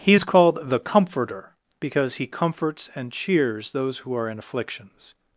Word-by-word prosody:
He 200 0 +8
is 200 - +9
called 175 -3 +6
the 130 -3 0
Comforter, 140 - 0 0.3
because 140 -3 -1
He 135 - -3
comforts 160 +1 -3
and 125 -3 -9
cheers 120 - 0
those 130 -1 -3
who 130 - -8
are 115 -2 -3
in 110 - -10
afflictions. 105 - -9
135 Hz, 170 wpm, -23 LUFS, 120-170 Hz, 0.3 s, is